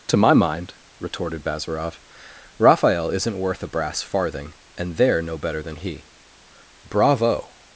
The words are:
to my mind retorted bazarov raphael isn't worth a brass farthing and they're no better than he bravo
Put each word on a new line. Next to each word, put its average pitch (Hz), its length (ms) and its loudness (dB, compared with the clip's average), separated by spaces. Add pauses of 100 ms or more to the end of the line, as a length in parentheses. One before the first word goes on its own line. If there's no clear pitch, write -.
to 117 100 2
my 110 160 6
mind 87 400 2 (260)
retorted 82 440 -6
bazarov 80 560 -6 (580)
raphael 107 540 4
isn't 95 260 -4
worth 95 240 -4
a 95 60 -8
brass 78 340 -6
farthing 80 540 -4 (200)
and 90 220 -6
they're 113 240 2
no 82 160 -6
better 78 240 -6
than 78 140 -10
he 82 320 -10 (800)
bravo 113 640 2 (220)